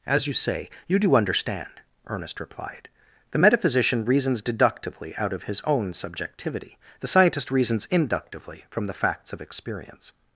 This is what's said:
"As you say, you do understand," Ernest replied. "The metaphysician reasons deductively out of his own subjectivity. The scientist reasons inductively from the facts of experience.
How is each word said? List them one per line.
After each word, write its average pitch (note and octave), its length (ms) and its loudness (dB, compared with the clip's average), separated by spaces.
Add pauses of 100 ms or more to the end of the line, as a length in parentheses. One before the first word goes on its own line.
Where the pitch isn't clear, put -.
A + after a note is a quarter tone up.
"As C#3 220 0
you C#3 60 -4
say, F2+ 360 -2 (180)
you F#3+ 120 2
do F#3+ 160 4
understand," G2 680 0 (260)
Ernest F2 320 -8
replied. - 500 -12 (420)
"The D3+ 80 0
metaphysician C3 640 4
reasons C3 380 2
deductively A2+ 760 -2
out G2+ 160 -2
of F2+ 100 -8
his - 180 -4
own A2+ 320 -2
subjectivity. - 880 -8 (220)
The C3 60 -4
scientist F3+ 440 4
reasons A#2 400 2
inductively F#2 760 -2
from G2+ 180 -4
the G2 60 -6
facts - 380 -4
of F#2 100 -10
experience. - 720 -10 (220)